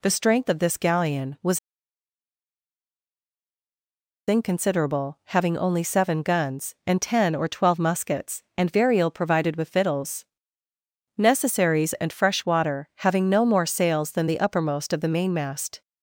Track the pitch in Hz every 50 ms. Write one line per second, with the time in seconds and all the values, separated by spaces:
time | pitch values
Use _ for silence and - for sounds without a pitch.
0 | - 196 - - - 226 220 254 254 - 175 156 175 170 - - - 170 170 175
1 | 175 156 143 135 135 135 143 _ - 175 180 - _ _ _ _ _ _ _ _
2 | _ _ _ _ _ _ _ _ _ _ _ _ _ _ _ _ _ _ _ _
3 | _ _ _ _ _ _ _ _ _ _ _ _ _ _ _ _ _ _ _ _
4 | _ _ _ _ _ - 208 226 220 - 180 170 - 202 185 175 156 139 147 143
5 | 135 139 147 _ _ - - 185 175 175 170 - 175 185 180 170 170 - - 196
6 | 190 185 165 156 151 - 175 170 151 135 131 147 - - - _ _ - 185 185
7 | - - 240 233 208 170 160 143 160 160 - - 202 180 175 165 165 160 175 -
8 | - - 147 - - - - - _ _ _ - 180 170 - 202 233 254 240 190
9 | 170 165 _ - 175 160 165 160 160 165 156 160 160 - - 185 196 180 147 139
10 | 139 - - - - _ _ _ _ _ _ _ _ _ _ _ _ _ _ _
11 | _ _ _ - 208 220 269 - - 247 - - 185 165 160 156 156 160 - -
12 | 170 160 - - 196 190 196 - - 180 170 165 160 156 143 139 143 _ _ -
13 | - 190 180 190 190 190 196 208 233 240 214 185 170 - - - 185 170 160 151
14 | 151 - - 180 160 160 165 - - 208 - 180 160 151 143 147 147 - 175 151
15 | 165 160 160 170 185 185 175 160 143 139 139 143 - - - - _ _ _ _